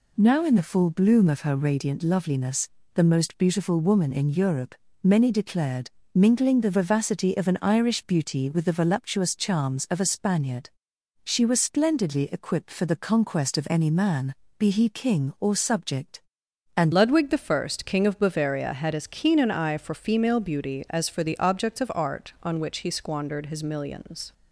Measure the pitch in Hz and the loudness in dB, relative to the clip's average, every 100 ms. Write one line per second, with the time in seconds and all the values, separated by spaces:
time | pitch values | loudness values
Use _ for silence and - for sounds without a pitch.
0 | _ - 214 285 330 220 160 185 180 165 | _ 2 4 4 4 2 2 0 0 2
1 | 190 233 180 143 151 139 147 139 143 139 | 4 6 4 2 -2 -2 0 0 -2 -4
2 | 165 185 170 135 127 135 - - - - | -2 -2 -2 -4 -4 -6 -8 -12 -6 2
3 | 170 165 160 - 180 190 175 165 160 208 | 4 4 0 0 0 0 -2 0 2 2
4 | 147 127 143 143 196 143 123 - - _ | 2 0 0 0 0 -2 -6 -14 -20 _
5 | 185 208 247 214 196 180 139 127 123 - | 4 4 4 2 -2 -2 -2 -4 -8 -16
6 | _ 185 208 240 262 262 220 190 175 214 | _ 4 6 6 2 2 2 0 2 0
7 | - 202 185 190 185 180 196 226 240 226 | 0 0 0 0 0 0 2 2 2 -2
8 | - 170 - 139 135 160 170 165 170 202 | 0 0 0 -4 -2 -2 -2 0 0 0
9 | - 202 175 - - 170 135 131 - 175 | -2 -2 -2 -4 -2 0 0 -4 -4 -2
10 | 202 - 208 175 135 123 - _ _ _ | -2 -2 -2 0 -2 -6 -10 _ _ _
11 | _ _ - - 233 247 - 294 320 302 | _ _ -6 0 2 2 0 0 0 0
12 | 175 139 139 180 - 165 - - 170 160 | 0 0 -2 -6 -4 -4 -4 -6 -2 -2
13 | - 226 214 165 135 - 143 165 156 165 | 0 0 2 0 -2 -2 0 0 2 2
14 | 202 147 135 - - _ 208 196 226 - | 0 0 -4 -8 -20 _ 0 2 0 0
15 | 262 175 135 - 208 202 - 214 - 135 | -2 0 0 -2 -2 -2 -2 -2 -2 -8
16 | - - _ _ _ _ _ - 165 170 | -8 -20 _ _ _ _ _ 0 4 4
17 | 226 311 277 311 - 147 120 - - 190 | 4 4 2 -4 0 -2 -2 -8 -4 0
18 | 208 190 196 170 143 139 127 131 160 151 | 0 2 0 0 -2 -2 -6 -4 -4 -4
19 | - - 311 320 240 165 156 151 - 156 | -8 -4 2 2 2 0 -4 -4 -6 -8
20 | - 220 226 240 180 147 139 135 - 165 | -2 0 0 0 -2 -6 -6 -10 -6 -4
21 | 160 - 160 - 180 190 226 - 247 175 | -4 -4 -4 0 -2 0 -4 -4 -6 -4
22 | 143 - - - 175 165 156 - 175 - | -4 -6 -14 -10 -6 -4 -6 -6 -8 -8
23 | - 151 147 147 147 156 151 151 143 131 | -6 -6 -6 -8 -8 -8 -6 -6 -8 -12
24 | - 160 - _ _ | -14 -14 -14 _ _